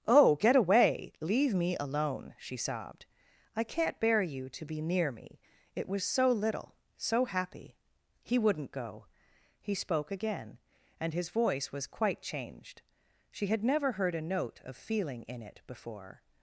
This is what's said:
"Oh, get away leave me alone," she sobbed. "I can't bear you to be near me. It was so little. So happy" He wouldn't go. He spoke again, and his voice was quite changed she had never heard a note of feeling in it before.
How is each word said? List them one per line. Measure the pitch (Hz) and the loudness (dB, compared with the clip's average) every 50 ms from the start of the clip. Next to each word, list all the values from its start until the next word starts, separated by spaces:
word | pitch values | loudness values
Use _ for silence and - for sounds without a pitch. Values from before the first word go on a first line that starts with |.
| _ | _
"Oh, | - 233 294 254 170 151 | 8 8 10 10 8 6
get | 147 - 226 269 | 6 6 6 6
away | 269 190 160 208 240 226 165 131 - - - _ _ | 6 6 6 6 6 6 6 4 -2 -8 -12 _ _
leave | 151 165 214 254 285 269 202 | -2 0 2 2 2 2 2
me | 180 170 175 185 - | 2 2 0 0 -2
alone," | 143 135 135 147 156 147 131 - - - - | -2 -2 0 0 0 0 -2 -4 -8 -12 -16
she | - - - 131 | -14 -12 -10 -6
sobbed. | 120 - - 123 113 98 60 - _ - _ _ _ _ _ _ _ _ _ _ | -4 -4 -4 -4 -6 -8 -10 -14 _ -20 _ _ _ _ _ _ _ _ _ _
"I | 220 226 | -4 -4
can't | - - 330 330 320 - _ | -2 0 0 0 0 0 _
bear | 220 226 226 214 | 0 2 2 2
you | 190 165 139 131 131 131 | 0 0 -4 -6 -8 -8
to | - - 156 | -10 -10 -8
be | 147 156 151 | -6 -6 -4
near | 156 165 180 185 170 143 | -2 0 2 2 0 0
me. | 123 - - - - _ _ _ _ _ _ _ _ | -2 -8 -14 -18 -18 _ _ _ _ _ _ _ _
It | 196 - | -8 -4
was | - 196 196 - | -4 -2 -2 0
so | - - 262 262 254 | 0 2 4 4 4
little. | 247 214 202 220 202 - - - _ _ _ _ _ | 2 2 0 -2 -2 -4 -8 -12 _ _ _ _ _
So | _ - - 226 240 254 | _ -4 0 2 2 0
happy" | 247 190 185 185 - - - - - - _ _ _ _ _ _ _ _ _ _ | 0 0 -4 -4 -4 -10 -16 -16 -18 -20 _ _ _ _ _ _ _ _ _ _
He | - 240 254 | 0 0 2
wouldn't | 214 214 180 151 143 - | 4 2 2 0 -4 -6
go. | - 135 120 110 98 107 104 _ _ _ _ _ _ _ _ _ _ _ | -6 -8 -8 -6 -10 -12 -18 _ _ _ _ _ _ _ _ _ _ _
He | _ - 202 | _ -4 -4
spoke | - - - 175 151 151 - | -4 -2 -2 -2 -2 -2 -4
again, | 196 190 220 220 196 139 113 110 120 - _ _ _ _ _ _ _ _ | -6 -4 -4 -4 -4 -4 -8 -12 -16 -20 _ _ _ _ _ _ _ _
and | 160 165 147 | -6 -2 -2
his | 170 175 - | -2 -4 -2
voice | - 226 233 208 143 139 - - | 0 0 0 2 0 -2 -4 -6
was | - 143 135 | -6 -8 -8
quite | - - - 220 202 175 - | -8 -4 -2 -2 -2 -2 -4
changed | - - - 143 123 95 65 58 - - - - _ _ _ _ _ _ _ _ _ _ | -8 -8 -8 -8 -8 -10 -12 -16 -18 -20 -20 -20 _ _ _ _ _ _ _ _ _ _
she | - - 208 | -6 -6 -2
had | 180 214 214 202 | -2 0 0 2
never | 240 285 302 294 262 214 | 0 0 2 0 -2 -2
heard | 196 196 180 165 | -2 -2 -2 -2
a | 160 | -4
note | 156 165 190 180 135 - - - - | -4 -2 -2 -2 -2 -4 -8 -12 -14
of | - 127 | -14 -14
feeling | - - - 220 214 180 147 127 117 - | -14 -6 -4 -2 -2 -2 -4 -6 -8 -10
in | - 127 120 113 | -10 -10 -10 -12
it | 101 - - _ | -14 -16 -18 _
before. | - 123 - - 117 110 101 95 95 95 - _ _ _ _ | -14 -14 -12 -10 -12 -10 -10 -12 -16 -18 -20 _ _ _ _